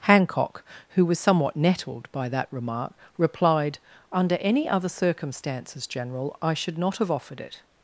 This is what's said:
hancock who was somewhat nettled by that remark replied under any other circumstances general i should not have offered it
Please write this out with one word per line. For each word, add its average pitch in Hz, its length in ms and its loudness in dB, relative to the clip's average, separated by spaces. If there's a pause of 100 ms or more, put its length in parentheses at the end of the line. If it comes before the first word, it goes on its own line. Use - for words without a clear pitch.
hancock - 600 4 (260)
who 180 160 4
was 170 140 0
somewhat 175 360 2
nettled 147 560 -2
by 131 180 -6
that 131 220 -4
remark 120 420 -6 (240)
replied 160 640 2 (320)
under 180 260 2
any 247 300 0
other 185 220 0
circumstances 139 1000 -4
general 127 560 -6
i 160 120 0
should 160 240 -6
not 185 200 -2
have 196 120 -2
offered 139 300 -4
it - 220 -14 (220)